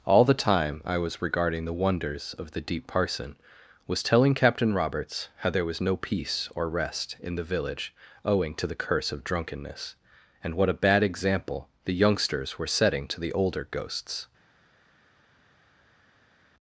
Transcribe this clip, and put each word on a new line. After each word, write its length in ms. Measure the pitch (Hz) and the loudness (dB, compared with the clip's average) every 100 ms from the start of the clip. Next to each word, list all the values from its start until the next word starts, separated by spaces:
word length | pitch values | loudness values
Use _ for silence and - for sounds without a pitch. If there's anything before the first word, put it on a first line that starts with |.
All 220 | - 101 | 8 8
the 80 | 123 | 8
time 480 | 135 - 95 76 78 | 4 4 2 2 -4
I 140 | - 87 | -2 -2
was 240 | 85 - | -2 -2
regarding 440 | 87 87 85 82 | -2 0 0 0
the 100 | 82 | -4
wonders 600 | 85 95 90 78 71 - - | 0 2 2 -2 -6 -10 -12
of 120 | 80 | -8
the 100 | - | -8
deep 260 | 73 82 - | -4 -6 -2
parson 480 | 92 87 - 65 - _ - - _ | 0 0 -4 -8 -12 _ -20 -20 _
was 160 | - 92 | -6 -4
telling 320 | - 117 139 | 4 6 6
Captain 400 | 135 123 117 113 | 6 4 4 0
Roberts 560 | 95 80 76 73 - - - | 2 0 -2 -6 -10 -12 -4
how 140 | 92 | -2
there 140 | 92 | 0
was 140 | 85 82 | -2 -2
no 160 | 90 | 0
peace 540 | 92 - 95 71 - - | 0 -2 -4 -2 -6 -6
or 120 | - 82 | -4 -4
rest 500 | 80 78 - - - | -2 -4 -6 -10 -10
in 160 | 87 | -6
the 80 | 87 | -6
village 500 | 82 90 71 71 - _ - - | -4 -4 -4 -6 -10 _ -20 -6
owing 300 | - 101 80 | 0 2 2
to 120 | 78 80 | -4 -6
the 80 | |
curse 360 | 80 - 82 - | -6 -2 -2 -2
of 120 | 73 | -8
drunkenness, 720 | - 87 80 73 71 - - - _ - _ _ | -4 -4 -4 -8 -10 -12 -14 -16 _ -20 _ _
and 120 | 87 | -6
what 140 | 82 95 | 2 2
a 140 | 85 | 4
bad 200 | 98 101 | 4 4
example 640 | 101 85 95 95 - 69 - _ | 2 0 0 -2 -2 -8 -8 _
the 80 | - | -6
youngsters 640 | 90 104 101 - 71 67 - | 2 4 4 0 -2 -6 -8
were 100 | 80 | -4
setting 400 | - 107 73 69 | 2 2 2 -6
to 100 | - | -6
the 120 | 82 | -4
older 340 | 90 95 78 67 | 0 0 -2 -6
ghosts. 580 | 71 73 - - - - _ _ _ _ _ _ _ _ _ _ _ _ _ _ _ _ _ _ _ _ _ _ _ _ | -8 -8 -10 -10 -12 -12 _ _ _ _ _ _ _ _ _ _ _ _ _ _ _ _ _ _ _ _ _ _ _ _